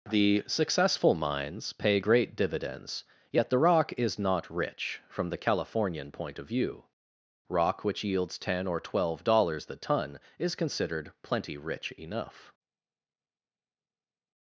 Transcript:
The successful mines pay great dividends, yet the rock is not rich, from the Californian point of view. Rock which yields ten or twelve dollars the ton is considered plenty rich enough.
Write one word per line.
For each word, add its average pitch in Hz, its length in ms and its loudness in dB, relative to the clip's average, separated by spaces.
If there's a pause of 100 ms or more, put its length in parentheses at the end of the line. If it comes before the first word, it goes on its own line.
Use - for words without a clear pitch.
The 101 380 4
successful - 640 4
mines 73 600 -2
pay 104 260 2
great 110 380 2
dividends, 76 680 -4 (280)
yet 123 180 0
the 127 100 2
rock 160 380 4
is 120 200 0
not 95 320 0
rich, - 600 -4
from 90 200 -4
the 80 80 -4
Californian 87 760 -2
point 73 280 -8
of 71 80 -12
view. 107 380 -2 (640)
Rock 87 340 2
which 104 200 -2
yields 95 340 0
ten 95 300 -2
or 85 120 -2
twelve 85 440 -2
dollars 95 420 2
the - 100 -10
ton 73 440 -2 (180)
is 175 180 -2
considered 82 560 -4 (120)
plenty 95 340 -4
rich 76 360 -8
enough. - 600 -10 (1900)